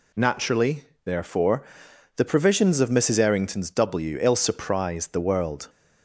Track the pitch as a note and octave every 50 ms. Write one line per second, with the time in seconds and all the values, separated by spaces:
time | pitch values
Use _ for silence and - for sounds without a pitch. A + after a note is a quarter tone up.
0 | _ _ _ G#2+ A#2+ B2+ - - - - B2+ A2+ A#2 C3 D3+ D3 - _ _ _
1 | _ F2+ F2+ F2 E2+ - - F#2 E2+ F#2 A2+ C#3 - - - - - - - -
2 | _ _ _ - B2+ - - D3+ D3+ G3 G3+ - G#3+ F#3+ E3 C3+ C3 A#2 B2 B2
3 | A#2 - A#2 A2 A2 G#2+ G#2+ G2 F#2+ F2+ - G2 F2+ E2 _ - A2+ G2 F#2 E2+
4 | D#2+ D#2+ D2+ C2 D#2 B2 B2 A#2+ - - - - - - G2 F#2+ F#2+ F2+ E2+ E2
5 | E2 - - F2+ E2+ F#2 G2 F#2 F2 D#2+ D2 C#2+ - - _ _ _ _ _ _